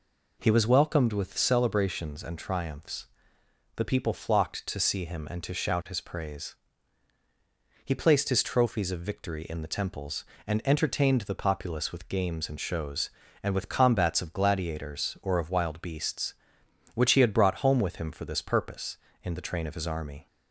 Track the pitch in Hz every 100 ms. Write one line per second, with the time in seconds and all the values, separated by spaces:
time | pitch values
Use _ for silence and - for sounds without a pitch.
0 | _ _ _ _ 113 113 107 127 151 151
1 | 120 104 98 - - 123 123 104 98 -
2 | 78 73 76 85 - 90 85 76 - -
3 | - _ _ _ _ _ _ - 113 131
4 | - - - 107 92 - - 98 - 98
5 | 82 85 78 87 - 90 - 90 - 85
6 | - 87 78 73 - - _ _ _ _
7 | _ _ _ _ _ _ _ _ - 135
8 | 170 147 - 120 - - 120 - 92 87
9 | 87 - - 78 78 82 78 - 98 71
10 | 71 - - - - 107 - 147 151 -
11 | 139 131 - - 101 98 87 78 - 87
12 | - 95 90 82 - 73 - 85 73 69
13 | - _ - _ 104 95 - - 123 104
14 | 85 - 85 - 101 98 87 78 73 73
15 | - - 98 90 80 90 82 78 87 78
16 | - - - - _ _ _ _ _ -
17 | 123 139 120 107 98 - 135 135 92 -
18 | 80 - 80 76 - 113 - - - -
19 | _ _ 92 82 - 87 80 80 80 80
20 | 73 71 - _ _